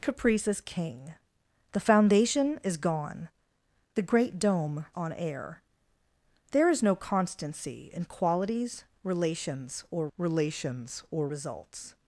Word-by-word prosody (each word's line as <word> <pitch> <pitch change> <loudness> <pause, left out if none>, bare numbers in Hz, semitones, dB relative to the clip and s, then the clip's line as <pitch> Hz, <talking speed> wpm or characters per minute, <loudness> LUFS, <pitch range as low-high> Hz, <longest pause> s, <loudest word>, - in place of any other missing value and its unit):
Caprice 235 -6 +2
is 205 -1 +1
king. 160 -4 -7 0.6
The 200 - +1
foundation 225 +8 +6
is 190 -3 -1
gone. 165 +2 -3 0.6
The 220 - +1
great 235 0 +2
dome 155 -7 +1
on 170 -2 -4
air. 160 -3 -7 0.9
There 315 +5 +7
is 285 -8 +2
no 200 -3 +6
constancy 175 -8 -4
in 175 -1 -5
qualities, 215 +9 -1 0.2
relations 165 -7 -3
or 165 -3 -2
relations 155 -7 -2
or 155 -2 -1
results. 145 0 -9
175 Hz, 115 wpm, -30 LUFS, 155-210 Hz, 0.9 s, There